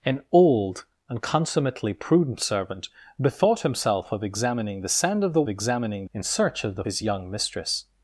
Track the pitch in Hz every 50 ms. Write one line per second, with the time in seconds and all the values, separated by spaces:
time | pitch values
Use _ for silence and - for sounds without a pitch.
0 | _ 135 131 135 - _ - 175 180 165 131 110 98 95 92 - - _ _ _
1 | _ _ 123 110 - - - 156 165 - - 165 139 131 - - - 107 98 _
2 | - - 160 175 175 131 113 - - - 110 98 95 - 95 95 - - _ -
3 | - - _ - 131 139 - - 185 208 233 - - 151 123 - - 117 104 95
4 | - - 113 101 107 101 98 104 120 123 120 120 110 104 98 98 92 92 - -
5 | - 180 208 208 196 185 156 165 147 113 98 101 104 120 120 120 120 110 104 98
6 | 95 92 - 104 92 - - - 214 160 - - - 110 95 - 95 110 92 -
7 | 110 110 101 95 92 92 98 107 - - - - 85 - - - - _ _ _